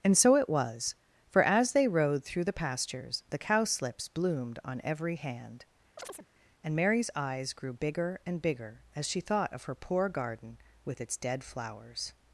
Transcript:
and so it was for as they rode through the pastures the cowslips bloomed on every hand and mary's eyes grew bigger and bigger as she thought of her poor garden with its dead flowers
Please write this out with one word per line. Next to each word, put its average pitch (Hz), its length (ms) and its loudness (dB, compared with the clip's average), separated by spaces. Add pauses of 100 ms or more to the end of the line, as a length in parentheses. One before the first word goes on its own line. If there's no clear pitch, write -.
and 196 140 6
so 254 180 10
it - 140 2
was 120 460 -2 (340)
for - 140 6
as 226 300 4
they 277 140 6
rode 147 380 4
through 175 200 -2
the 190 80 0
pastures 127 760 -4
the 139 80 -4
cowslips - 720 0
bloomed 143 560 -2
on 131 180 -8
every 160 320 -4
hand 120 500 -10 (960)
and 156 120 -2
mary's 214 400 4
eyes 131 380 -4
grew 131 200 -8
bigger 170 520 -2
and 180 160 -4
bigger 123 420 -2 (120)
as 147 120 -4
she 180 140 -2
thought 208 320 0
of - 100 -10
her 135 120 -6
poor - 340 0
garden 117 480 -6 (260)
with - 180 -6
its - 160 -6
dead 131 260 -4
flowers 113 720 -10 (180)